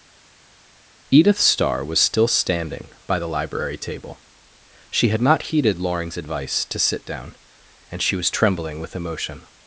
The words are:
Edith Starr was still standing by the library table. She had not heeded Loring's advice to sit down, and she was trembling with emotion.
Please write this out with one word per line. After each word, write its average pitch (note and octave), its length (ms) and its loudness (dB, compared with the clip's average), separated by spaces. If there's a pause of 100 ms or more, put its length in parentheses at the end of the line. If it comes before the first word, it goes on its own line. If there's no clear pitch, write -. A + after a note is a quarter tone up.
(1080)
Edith E3 300 8
Starr C2+ 460 2
was D#2+ 140 0
still - 280 4
standing E2 600 -2 (180)
by F#2 120 0
the E2+ 100 -4
library D2 500 -4
table. - 420 -8 (720)
She - 180 2
had G#2+ 140 2
not C#3 220 4
heeded A2+ 360 2
Loring's F2 380 -2
advice D2+ 480 -4
to - 120 -8
sit - 280 -2
down, C2+ 300 -10 (540)
and F#2+ 120 -6
she - 140 -2
was F2+ 140 -2
trembling E2 520 0
with D#2+ 120 -10
emotion. D#2+ 520 -8 (220)